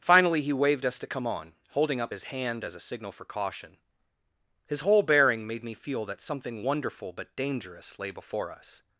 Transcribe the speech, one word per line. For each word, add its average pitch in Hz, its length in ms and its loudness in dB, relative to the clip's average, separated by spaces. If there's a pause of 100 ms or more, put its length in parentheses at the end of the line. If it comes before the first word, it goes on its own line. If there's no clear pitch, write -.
Finally 175 400 6
he 143 100 -2
waved 139 340 2
us 127 120 0
to - 100 -8
come 123 200 -4
on, 82 260 -6 (160)
holding 143 320 0
up 117 120 -4
his 101 140 -8
hand 120 380 -4
as 90 120 -8
a 87 60 -12
signal 107 300 -8
for 92 140 -16
caution. 95 520 -6 (920)
His 143 120 -4
whole 202 220 6
bearing 139 420 4
made 113 200 -6
me 113 100 -6
feel 123 300 -4
that 98 160 -6
something 117 440 -6
wonderful 127 520 -2
but - 200 -10
dangerous 120 640 -6
lay 98 120 -6
before 92 420 -6
us. - 300 -18 (180)